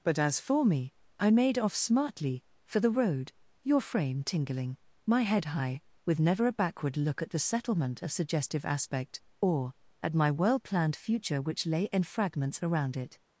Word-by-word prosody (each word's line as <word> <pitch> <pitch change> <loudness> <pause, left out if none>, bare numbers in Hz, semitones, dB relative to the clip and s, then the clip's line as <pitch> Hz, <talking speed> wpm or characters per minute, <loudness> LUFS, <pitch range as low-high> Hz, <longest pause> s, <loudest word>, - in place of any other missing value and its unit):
But 165 -3 +1
as 150 -2 +3
for 280 +1 +2
me, 140 - +2 0.3
I 205 +2 +4
made 250 +3 +5
off 210 -5 0
smartly 200 - +1 0.2
for 215 - 0
the 235 - +4
road, 185 - 0 0.3
your 280 +1 +4
frame 140 - -2
tingling, 135 -5 -3 0.3
my 235 +3 +4
head 210 -5 +2
high, 135 -3 -3 0.2
with 165 -2 +1
never 180 +9 +4
a - - +3
backward 165 - -2
look 150 0 -1
at 165 - -4
the 165 - -2
Settlement 180 - 0
of 165 - -5
suggestive 155 -2 -1
aspect, 140 -2 -2 0.2
or 145 -10 +1 0.3
at 165 - -2
my 150 -2 +4
well 200 - +3
planned 165 -9 0
future 215 -11 -2
which 160 +4 -3
lay 160 +3 +1
in 190 -1 +3
fragments 160 -8 -2
around 155 -6 0
it. 125 -1 -8
160 Hz, 180 wpm, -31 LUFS, 140-215 Hz, 0.3 s, made